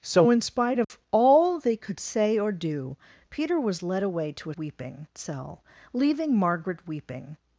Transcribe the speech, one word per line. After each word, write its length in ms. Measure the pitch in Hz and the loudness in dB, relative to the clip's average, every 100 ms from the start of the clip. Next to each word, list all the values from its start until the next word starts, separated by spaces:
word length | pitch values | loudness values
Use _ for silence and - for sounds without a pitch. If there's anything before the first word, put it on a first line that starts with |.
So, 300 | - 277 240 | 2 4 6
in 100 | 240 | 4
spite 380 | - - 240 247 | 2 -2 0 0
of 180 | 220 - _ | -2 -6 _
all 480 | 214 254 294 349 349 | 4 6 6 6 2
they 160 | 233 | -2
could 240 | 226 - 185 | -2 -6 -10
say 400 | - 226 214 220 | -4 0 2 2
or 120 | 208 | -2
do, 460 | 180 165 147 131 139 - - _ | -2 -4 -4 -8 -12 -18 -20 _
Peter 300 | - 311 339 | -6 -2 0
was 240 | 233 170 | 0 -4
led 180 | 180 185 | -4 -2
away 300 | 196 170 151 | -2 -2 -6
to 160 | 143 160 | -8 -12
a 60 | 151 | -8
weeping 520 | 151 - 127 139 151 - | -10 -10 -14 -14 -18 -14
cell, 460 | - 143 139 160 _ - - | -10 -10 -10 -16 _ -20 -8
leaving 420 | 247 285 302 320 226 | 0 0 0 0 2
Margaret 500 | 175 175 175 170 170 | 2 0 -4 -8 -8
weeping. 520 | 151 - 127 143 156 _ | -10 -10 -14 -12 -18 _